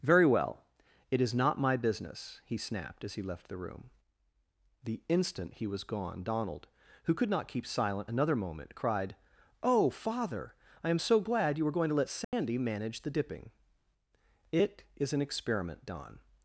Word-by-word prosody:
"Very 175 +6 +9
well. 130 -6 +4 0.5
It 130 -1 +4
is 125 -3 +3
not 125 +5 +4
my 130 -1 +4
business," 115 -5 -3
he - - -3
snapped - - -6
as 100 - -6
he 105 - -5
left 90 -3 -8
the 95 - -8
room. 90 -2 -10 0.9
The 110 0 -5
instant 175 +2 +1
he 110 - -4
was 100 0 -4
gone 95 -4 -5
Donald, 110 -3 -3 0.4
who 165 - +4
could 240 +4 +1
not 195 -4 0
keep 125 - -4
silent 105 -4 -1
another 145 +7 +3
moment, 85 -9 -6
cried: - - -1 0.5
"Oh, 245 -1 +6
father! 230 0 -4 0.3
I 165 - 0
am 170 0 +4
so 220 +6 +6
glad 215 -8 +2
you 160 - +1
were 150 - +2
going 165 +1 +2
to 150 - +1
let 140 -3 +2
Sandy 125 - -2
manage 110 -2 -3
the 150 - -4
dipping!" 140 -6 -3 1.0
"It 200 +5 +2
is 140 0 -1
an 145 - +3
experiment, 110 - -2
Don. - - -11
130 Hz, 175 wpm, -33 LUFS, 110-165 Hz, 1.0 s, Very